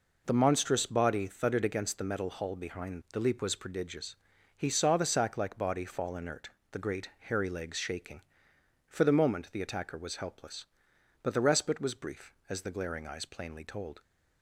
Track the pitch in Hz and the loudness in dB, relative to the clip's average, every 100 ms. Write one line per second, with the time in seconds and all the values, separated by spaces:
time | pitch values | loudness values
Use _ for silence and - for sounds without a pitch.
0 | _ _ - 123 131 147 - 127 - 117 | _ _ 0 6 6 6 2 0 2 4
1 | 117 107 95 - 120 120 107 110 101 - | 4 4 -4 0 2 2 2 0 -4 -4
2 | 98 98 92 - 95 92 87 92 92 87 | -4 -2 -4 -4 -6 -4 -8 -6 -8 -8
3 | - 107 120 120 101 - 95 90 90 82 | -6 0 0 0 -2 -4 -6 -6 -6 -8
4 | - - _ _ _ _ 143 - 151 170 | -12 -14 _ _ _ _ 0 4 4 4
5 | 170 139 113 - 98 - 95 92 90 - | 4 2 2 0 -4 0 -2 0 -4 -4
6 | 90 90 85 76 - _ _ 101 101 95 | -4 -4 -6 -8 -14 _ _ -6 -4 -4
7 | - _ - 110 95 87 82 85 - 90 | -6 _ -2 0 0 -2 -6 -6 -4 -4
8 | - 76 _ _ _ _ _ _ _ - | -6 -18 _ _ _ _ _ _ _ 2
9 | 147 147 151 90 - 104 92 101 87 82 | 6 8 6 2 -4 -6 -4 -4 -6 -8
10 | 87 - 92 - - - - _ _ _ | -8 -6 -8 -10 -14 -14 -16 _ _ _
11 | _ _ - 120 131 151 - 151 139 - | _ _ 0 4 4 4 2 0 -2 -4
12 | 78 67 - _ _ 95 101 92 90 82 | -8 -10 -18 _ _ -6 -4 -4 -2 -4
13 | 76 78 - - 85 78 78 104 87 71 | -6 -10 -10 -10 -10 -10 -8 -8 -8 -10
14 | _ _ _ _ | _ _ _ _